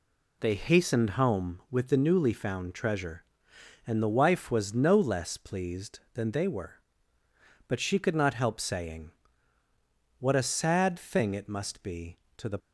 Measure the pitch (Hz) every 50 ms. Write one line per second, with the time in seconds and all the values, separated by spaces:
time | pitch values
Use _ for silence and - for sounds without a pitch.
0 | _ _ _ _ _ _ _ _ - 113 104 95 - - 165 180 175 - - 120
1 | 117 104 92 131 131 127 107 95 92 90 87 87 _ _ 127 123 127 131 147 131
2 | 139 160 185 190 156 120 104 - - 107 95 92 90 87 - - - 113 107 95
3 | 92 82 80 82 _ _ _ _ _ _ _ - - - - _ _ - 113 110
4 | 113 107 107 127 143 170 185 - - - 123 113 101 98 104 120 135 165 202 214
5 | 190 120 98 87 85 - - - _ - - 95 90 87 90 92 98 - - -
6 | _ _ _ 120 113 113 107 143 180 196 143 95 80 - - _ _ _ _ _
7 | _ _ _ _ _ _ _ _ _ - - _ _ _ 131 - - - 196 190
8 | - 196 160 160 143 139 - 113 127 113 107 - - - 101 90 85 82 80 80
9 | 78 80 _ _ _ _ _ _ _ _ _ _ _ _ _ _ _ _ _ _
10 | _ _ _ _ 123 131 139 135 123 - - - - 160 170 180 185 190 175 175
11 | - - - 190 110 101 98 101 98 - 104 101 101 - - - - 101 87 85
12 | 85 85 87 _ _ _ _ - - 110 98 92 _ _